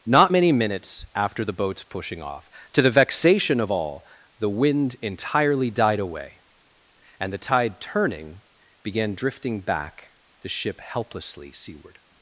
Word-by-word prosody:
Not 140 +10 +7
many 180 -2 +5
minutes 110 - 0
after 100 +2 -2
the 105 - -4
boat's 95 0 -3
pushing - - -10
off, - - -12 0.2
to 145 - +5
the 130 - +6
vexation 150 - +6
of 105 -2 -2
all, 75 -7 -4 0.3
the 105 - -1
wind 140 +4 +1
entirely 130 - 0
died 105 -1 +2
away, 90 -5 -8 0.8
and 95 0 -5
the 100 - -6
tide 120 -5 +1
turning, 95 - -3 0.4
began 110 -2 -2
drifting 125 -1 -4
back 95 - -6 0.3
the - - -11
ship - - -4
helplessly 70 -1 -8
seaward. - - -8
110 Hz, 140 wpm, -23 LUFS, 100-135 Hz, 0.8 s, Not